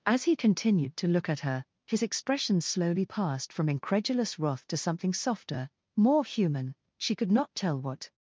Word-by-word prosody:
As 245 +5 +4
he 335 0 +4
continued 200 - +2
to 185 - -1
look 175 0 +2
at 150 -3 -1
her, 130 -2 -2 0.2
his 220 0 -1
expression 230 -2 +1
slowly 175 +3 +1
passed 170 -10 -3
from 165 -3 -1
incredulous 200 - 0
wrath 145 -4 -2
to 165 - -2
something 175 +4 -1
softer 150 - -3 0.3
more 275 +8 +6
human 145 - -1 0.2
she 220 - 0
could 230 -4 -1
not 275 +7 +3
tell 165 -8 -1
what.... 130 0 -7
180 Hz, 175 wpm, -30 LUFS, 145-220 Hz, 0.3 s, more